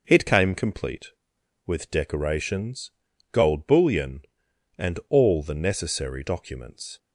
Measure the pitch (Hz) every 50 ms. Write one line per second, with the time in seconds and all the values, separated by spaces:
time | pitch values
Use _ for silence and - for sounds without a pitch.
0 | _ - 170 165 - - - 101 95 95 95 - - 110 - - - 65 62 -
1 | - - _ _ _ _ _ _ _ _ _ _ _ - 87 80 - _ - 78
2 | 73 - - 76 73 73 78 78 - - 101 95 104 117 131 - - - _ _
3 | _ _ _ _ _ _ - 120 95 78 78 76 - - 139 165 180 156 110 78
4 | 69 65 67 67 - _ _ _ _ _ _ _ _ _ _ - 92 90 87 -
5 | - _ - 143 131 107 87 78 73 78 73 76 80 95 98 - 87 82 - -
6 | 76 65 65 67 69 - 90 82 _ - - 64 62 57 - - - - - _
7 | _ _